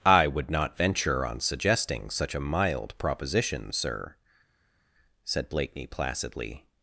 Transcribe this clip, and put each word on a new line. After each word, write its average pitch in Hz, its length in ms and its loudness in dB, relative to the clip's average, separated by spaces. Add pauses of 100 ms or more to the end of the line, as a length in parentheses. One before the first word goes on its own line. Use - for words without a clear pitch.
"I 90 220 8
would 69 220 -2
not 76 280 0
venture 76 480 2
on 57 140 -6
suggesting 69 680 0
such - 240 -4
a 73 60 -4
mild 73 580 -2
proposition, 69 720 -2
sir," 53 440 -6 (1080)
said - 240 -4
Blakeney 71 380 -4
placidly. 64 800 -6 (160)